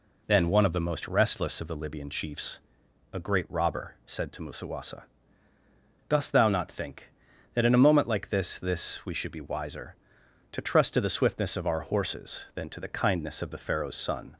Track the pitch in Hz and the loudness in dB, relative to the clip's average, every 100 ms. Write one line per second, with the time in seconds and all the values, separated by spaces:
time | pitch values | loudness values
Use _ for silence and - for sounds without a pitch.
0 | _ _ - 101 85 101 101 85 85 82 | _ _ 2 4 6 4 4 2 -2 -2
1 | - 92 107 - 78 - 82 78 76 73 | 0 2 4 2 -2 -2 -4 -6 -6 -6
2 | 71 - 80 73 - - _ _ _ _ | -8 -6 -6 -6 -6 -8 _ _ _ _
3 | _ 95 85 98 - 82 82 73 - - | _ -10 0 0 0 0 0 0 -10 -18
4 | - - 78 - 78 - 78 73 - - | -12 -6 -6 -6 -8 -8 -8 -6 -6 -10
5 | - _ _ _ _ _ _ _ _ _ | -16 _ _ _ _ _ _ _ _ _
6 | _ 147 - 135 110 98 90 - 76 - | _ 0 4 4 4 2 -2 -8 -10 -10
7 | - _ _ _ _ - 117 123 143 151 | -20 _ _ _ _ 0 4 6 6 6
8 | - 104 - 98 92 - 90 87 - - | 2 -4 0 0 0 -2 -2 0 0 -2
9 | - 82 85 78 73 76 76 76 64 - | -6 -6 -6 -8 -6 -6 -4 -8 -12 -18
10 | _ _ _ _ _ - - 160 139 - | _ _ _ _ _ -8 2 4 4 2
11 | 98 - 120 - 98 - 85 80 - 107 | 2 2 2 2 -2 0 0 -2 0 0
12 | 92 - - - - - 80 - 87 - | 0 -4 -6 -8 -8 -10 -8 -8 -8 0
13 | 113 90 76 - 82 78 - 78 73 - | 2 2 -2 -4 -4 -6 -4 -2 -2 -2
14 | - 69 53 | -2 -4 -8